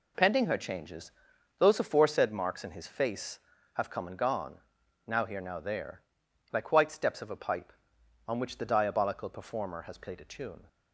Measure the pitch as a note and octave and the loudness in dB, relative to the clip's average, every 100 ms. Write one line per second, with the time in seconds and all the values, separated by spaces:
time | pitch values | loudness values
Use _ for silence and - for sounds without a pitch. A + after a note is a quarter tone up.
0 | _ - F#3+ B3+ G#3 G#2 - F#2 D2+ D#2+ | _ 4 6 6 2 0 -2 -6 -8 -12
1 | - _ _ _ _ _ F#3 G#3+ G3+ D3+ | -14 _ _ _ _ _ 6 6 4 6
2 | D3+ - A#2 G#2+ F#2 - F#2+ E2+ - - | 6 6 2 2 -4 -4 -10 -10 -14 -2
3 | C3 G2 - - _ _ _ - A2+ - | -2 -2 -10 -14 _ _ _ -6 -4 -4
4 | F2+ F#2 B2 A#2+ C#2+ D#2+ _ _ _ _ | -6 -2 0 0 -4 -12 _ _ _ _
5 | - A2+ A2 G2 F2+ F2 E2+ G#2 D2 - | -2 -2 0 -4 -6 -6 -4 -4 -6 -14
6 | _ _ _ _ _ A2+ - D#3 D#3 - | _ _ _ _ _ -4 4 4 4 0
7 | C3+ - G#2+ F#2+ - F2+ - _ _ _ | -2 -2 -10 -8 -2 -4 -4 _ _ _
8 | _ _ - A#2+ B2+ - A#2+ A2 G#2 G#2+ | _ _ -6 -4 -4 -6 2 2 4 2
9 | G2+ - G2 - - A2+ G2 E2+ - - | 0 0 -8 -10 -8 -6 -4 -6 -10 -12
10 | - F2+ - - B2+ E2 E2+ _ _ | -10 -12 -12 -12 -10 -12 -20 _ _